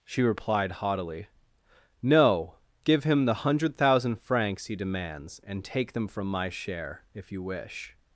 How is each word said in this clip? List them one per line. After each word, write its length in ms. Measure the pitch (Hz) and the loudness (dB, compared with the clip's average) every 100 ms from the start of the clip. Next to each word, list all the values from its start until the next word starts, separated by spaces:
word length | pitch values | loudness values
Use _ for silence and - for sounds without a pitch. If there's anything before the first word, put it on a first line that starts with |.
She 160 | - - | -4 2
replied 520 | 120 104 - 107 98 | 2 2 0 0 0
haughtily: 540 | 90 101 98 85 80 104 _ _ _ _ _ _ _ | -2 -2 -2 -4 -10 -14 _ _ _ _ _ _ _
"No. 540 | 123 156 131 90 80 - _ _ | 4 6 6 4 -2 -14 _ _
Give 200 | - 156 | 2 2
him 220 | 151 147 | 4 4
the 100 | 127 110 | 4 2
hundred 320 | 143 147 156 - | 2 2 0 2
thousand 380 | 139 131 123 110 | 4 4 2 -4
francs 440 | - 127 104 98 | -2 0 0 -4
he 100 | - | -8
demands, 640 | 101 95 95 87 76 71 - | -6 -4 -4 -6 -10 -14 -18
and 200 | - 98 | -10 -10
take 300 | - 131 123 | -6 -4 -4
them 140 | 120 104 | -4 -6
from 200 | - 98 | -4 -4
my 220 | 95 92 | -2 -4
share 540 | - - 87 76 87 _ | -6 -8 -8 -8 -12 _
if 180 | 107 - | -18 -12
you 120 | 95 | -10
wish." 520 | 92 92 - - - _ _ | -8 -8 -10 -12 -14 _ _